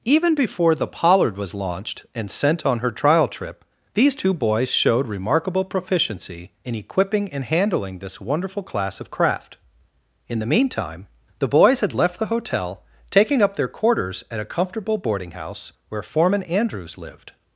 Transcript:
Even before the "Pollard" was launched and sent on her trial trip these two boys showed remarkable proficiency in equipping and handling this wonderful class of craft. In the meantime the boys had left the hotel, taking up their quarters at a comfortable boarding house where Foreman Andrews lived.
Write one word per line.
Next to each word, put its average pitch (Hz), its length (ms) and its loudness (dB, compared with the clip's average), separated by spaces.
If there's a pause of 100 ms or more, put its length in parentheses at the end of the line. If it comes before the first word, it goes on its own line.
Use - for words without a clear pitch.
Even 320 280 4
before 185 400 2
the 139 140 0
"Pollard" 165 500 2
was 98 160 -4
launched 98 600 -6
and 107 160 -4
sent 156 340 2
on 123 140 2
her 117 120 -2
trial 147 360 4
trip - 360 -10 (300)
these 269 220 4
two 190 180 0
boys 120 380 0
showed 123 360 -2
remarkable 135 560 -2
proficiency 117 880 -4 (140)
in 123 100 -6
equipping 190 580 -2
and 139 120 -6
handling 143 560 0
this 95 220 -10
wonderful 175 420 -4
class 98 380 -4
of 110 100 -12
craft. - 460 -2 (680)
In 117 120 -4
the 110 120 -2
meantime 95 540 0 (320)
the 139 100 0
boys 180 340 6
had 156 120 -2
left 143 240 0
the 196 160 -2
hotel, 101 480 -4 (300)
taking 220 320 4
up 196 140 0
their 135 100 0
quarters 120 640 0
at 110 80 -4
a 107 60 -4
comfortable 190 520 -2
boarding 98 340 -2
house 85 420 -10 (160)
where 107 140 -6
Foreman 185 400 2
Andrews 160 540 -4
lived. 78 360 -14 (220)